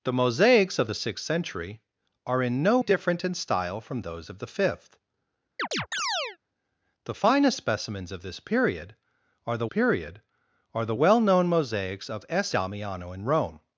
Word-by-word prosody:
The 130 Hz, -, -2 dB
mosaics 185 Hz, -, +5 dB
of 115 Hz, -, +1 dB
the 105 Hz, -, -4 dB
sixth -, -, -5 dB
century 155 Hz, -10 st, -4 dB, 0.4 s
are 125 Hz, +1 st, 0 dB
in 125 Hz, +3 st, -1 dB
no 235 Hz, +5 st, +5 dB
different 185 Hz, -6 st, +1 dB
in 180 Hz, 0 st, -1 dB
style 100 Hz, -, -2 dB
from 115 Hz, +1 st, -7 dB
those 85 Hz, -3 st, -11 dB
of -, -, -14 dB
the -, -, -9 dB
fifth. 200 Hz, -3 st, -3 dB, 2.1 s
The -, -, -7 dB
finest 260 Hz, +4 st, +4 dB
specimens 105 Hz, -4 st, -4 dB
of 95 Hz, -2 st, -10 dB
this 90 Hz, -3 st, -10 dB
period -, -, -1 dB, 0.5 s
are 115 Hz, 0 st, -2 dB
the 115 Hz, 0 st, -3 dB
period 225 Hz, -, -1 dB, 0.5 s
are 115 Hz, 0 st, -2 dB
the 115 Hz, 0 st, -2 dB
well 195 Hz, -, +6 dB
known 185 Hz, -5 st, +5 dB
mosaics 110 Hz, -, -1 dB
of 105 Hz, -2 st, -8 dB
S 200 Hz, +4 st, -1 dB
Damiano 95 Hz, -2 st, -4 dB
in 95 Hz, +4 st, -11 dB
Rome. 130 Hz, -, 0 dB
125 Hz, 155 wpm, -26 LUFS, -, 2.1 s, well